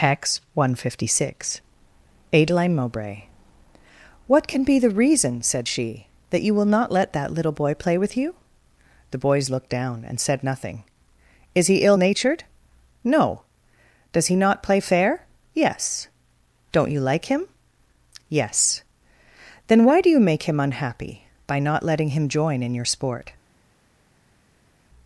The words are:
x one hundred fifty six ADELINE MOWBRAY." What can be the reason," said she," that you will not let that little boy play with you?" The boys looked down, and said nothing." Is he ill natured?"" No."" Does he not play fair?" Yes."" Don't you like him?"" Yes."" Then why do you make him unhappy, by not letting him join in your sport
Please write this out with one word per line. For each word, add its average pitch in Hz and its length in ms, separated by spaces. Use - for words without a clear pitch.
x - 380
one 135 160
hundred 120 80
fifty 127 520
six - 300
ADELINE 170 420
MOWBRAY." 110 520
What 302 200
can 311 160
be 269 160
the 240 100
reason," 202 540
said 123 260
she," 113 400
that 180 120
you 208 120
will 208 100
not 208 280
let 185 220
that 147 200
little 165 160
boy 147 240
play 175 240
with 202 180
you?" 294 200
The 135 80
boys 139 320
looked 131 200
down, 123 360
and 120 140
said 135 240
nothing." 120 400
Is 175 120
he 190 160
ill 202 140
natured?"" 202 500
No."" 233 340
Does 165 140
he 180 100
not 196 260
play 196 200
fair?" 190 400
Yes."" - 540
Don't 151 180
you 143 80
like 135 320
him?"" 320 140
Yes."" - 520
Then 226 180
why 320 160
do 381 80
you 302 100
make 165 220
him 151 180
unhappy, 131 640
by 143 100
not 147 280
letting 156 240
him 147 180
join 143 340
in 120 120
your 120 100
sport 127 480